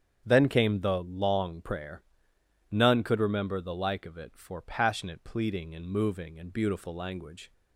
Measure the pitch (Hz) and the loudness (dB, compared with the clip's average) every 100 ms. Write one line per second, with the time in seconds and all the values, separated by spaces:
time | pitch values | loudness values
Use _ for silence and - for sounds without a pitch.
0 | _ _ 110 123 139 127 110 101 98 92 | _ _ 4 6 8 6 4 2 0 0
1 | 87 92 98 98 90 82 - 82 73 82 | -4 -2 2 2 0 -6 -8 -8 -8 -14
2 | _ _ _ _ _ _ _ 107 120 120 | _ _ _ _ _ _ _ 4 6 4
3 | 110 110 104 104 98 95 87 87 95 98 | 2 2 2 0 -2 -4 -6 -4 -2 -2
4 | 98 85 71 - - 90 - - 117 - | -8 -14 -16 -18 -12 -12 -10 0 0 0
5 | 92 82 - 117 110 98 80 80 87 98 | -10 -12 -8 -4 -2 -4 -8 -10 -4 0
6 | 107 92 80 80 87 101 107 92 - 85 | 0 -2 -12 -12 -8 -2 -2 -2 -6 -8
7 | 92 92 76 87 - _ _ | -8 -8 -12 -18 -20 _ _